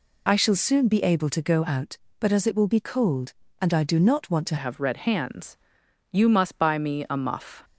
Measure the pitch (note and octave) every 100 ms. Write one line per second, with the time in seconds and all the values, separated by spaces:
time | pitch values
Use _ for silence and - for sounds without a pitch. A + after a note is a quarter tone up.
0 | _ _ G3 G3+ - F#3+ - C#4 A#3+ G#3+
1 | F3+ E3 D3+ D#3+ D3+ D#3+ D#3+ C3 - -
2 | - _ G#3 G3+ A3 G3+ G#3 A3 - B3+
3 | G#3+ C3+ B2+ _ - _ F3+ E3 D3+ E3
4 | F#3+ D4 - E3 - D3 C3+ - C#3 A#2+
5 | - G3 C3 - - - _ _ _ _
6 | _ F#3 A3+ G#3 F#3 - D#3+ D3+ D3+ C#3+
7 | C#3+ C#3 C3 - - - _